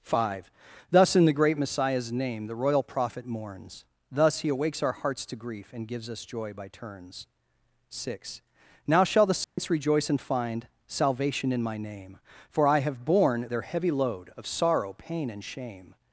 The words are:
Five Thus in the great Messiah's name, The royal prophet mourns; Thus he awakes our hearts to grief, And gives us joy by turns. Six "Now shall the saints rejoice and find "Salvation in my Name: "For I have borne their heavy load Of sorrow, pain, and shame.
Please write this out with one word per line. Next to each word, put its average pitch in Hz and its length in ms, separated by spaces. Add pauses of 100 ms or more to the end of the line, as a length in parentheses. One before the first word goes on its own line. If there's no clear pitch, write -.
Five 104 500 (380)
Thus 180 260
in 180 80
the 160 100
great 151 260
Messiah's 131 520
name, 117 360
The 113 80
royal 135 280
prophet 123 440
mourns; 104 580 (260)
Thus 147 280
he 156 100
awakes 143 320
our 135 120
hearts - 340
to - 80
grief, 110 380
And 113 140
gives 117 220
us 113 160
joy 110 280
by 98 160
turns. 98 580 (600)
Six - 540 (460)
"Now 165 160
shall 214 240
the 185 80
saints - 340
rejoice 151 400
and 143 100
find 117 480 (200)
"Salvation 135 640
in 123 100
my 110 160
Name: 101 400 (320)
"For 147 180
I 147 120
have 131 260
borne 131 440
their 117 140
heavy 170 280
load 123 460
Of 120 100
sorrow, 139 460
pain, 160 360
and 101 140
shame. 98 540 (160)